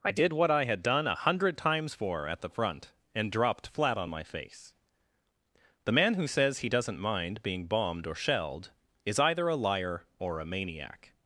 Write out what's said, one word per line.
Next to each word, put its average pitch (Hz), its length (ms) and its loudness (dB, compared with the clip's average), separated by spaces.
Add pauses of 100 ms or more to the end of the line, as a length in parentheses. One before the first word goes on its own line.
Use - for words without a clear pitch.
I 101 80 2
did 156 220 4
what 160 160 4
I 147 160 4
had 107 160 0
done 135 240 4
a 104 100 2
hundred 180 420 2
times 156 360 0
for 85 360 -2
at 82 140 -4
the 80 80 -6
Front, 90 420 -2 (220)
and 107 180 -2
dropped 113 360 0
flat 131 300 0
on 87 120 -4
my 80 140 -6
face. - 520 -12 (1120)
The 107 60 2
man 185 220 4
who 180 140 -2
says 139 300 2
he 123 100 -4
doesn't 117 320 0
mind 98 440 -4
being 90 240 -4
bombed 87 400 -2
or 78 80 -4
shelled 85 560 -2 (340)
is 113 140 0
either 165 300 2
a 160 80 2
liar 95 480 0 (140)
or 85 220 -4
a 80 40 -6
maniac. 85 680 -8 (120)